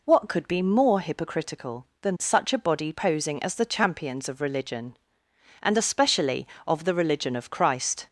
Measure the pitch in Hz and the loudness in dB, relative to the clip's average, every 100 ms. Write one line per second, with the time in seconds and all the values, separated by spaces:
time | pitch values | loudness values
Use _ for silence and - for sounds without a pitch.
0 | - 320 - 175 - 175 185 214 269 196 | 6 4 6 -4 0 0 2 4 4 4
1 | 143 147 165 160 151 151 131 120 - _ | 0 -6 -4 -4 -6 -10 -10 -10 -14 _
2 | 202 180 - 165 - 262 170 151 156 - | -4 -2 2 2 2 -2 0 0 -2 -2
3 | 190 156 156 147 185 - 226 - 202 160 | 0 0 -2 -4 -6 -4 -4 0 0 0
4 | 143 131 139 131 143 135 131 117 120 - | -8 -6 -8 -4 -4 -4 -4 -8 -10 -16
5 | _ _ _ _ _ - - 214 - - | _ _ _ _ _ -4 0 2 0 2
6 | 277 - 143 131 131 - - 160 170 175 | 2 4 0 -2 -8 -12 -4 0 0 0
7 | 165 147 135 123 - - 165 127 - - | 2 0 0 -4 -6 0 2 2 -4 -6
8 | - | -10